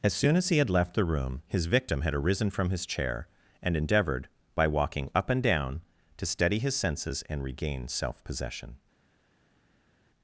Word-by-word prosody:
As 105 Hz, -3 st, +4 dB
soon 145 Hz, -, +4 dB
as 180 Hz, 0 st, +4 dB
he 170 Hz, -, +4 dB
had 145 Hz, -, +4 dB
left 90 Hz, -1 st, +2 dB
the 105 Hz, -, +3 dB
room, 70 Hz, -4 st, -3 dB
his 90 Hz, -4 st, -1 dB
victim 125 Hz, -, +2 dB
had 80 Hz, -1 st, 0 dB
arisen 95 Hz, +8 st, +1 dB
from 95 Hz, -1 st, -1 dB
his 90 Hz, -1 st, -2 dB
chair, -, -, -3 dB, 0.3 s
and 85 Hz, -2 st, 0 dB
endeavored, 75 Hz, -5 st, +2 dB, 0.3 s
by 80 Hz, -, +5 dB
walking 75 Hz, -2 st, -1 dB
up 95 Hz, +7 st, +1 dB
and 130 Hz, 0 st, +2 dB
down, 75 Hz, -, +1 dB, 0.4 s
to -, -, -5 dB
steady 90 Hz, +5 st, +2 dB
his 135 Hz, +2 st, 0 dB
senses 90 Hz, -, -1 dB
and 75 Hz, -3 st, -4 dB
regain 65 Hz, -1 st, -5 dB
self -, -, -3 dB
possession. 65 Hz, +2 st, -7 dB
85 Hz, 175 wpm, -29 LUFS, 70-105 Hz, 0.4 s, by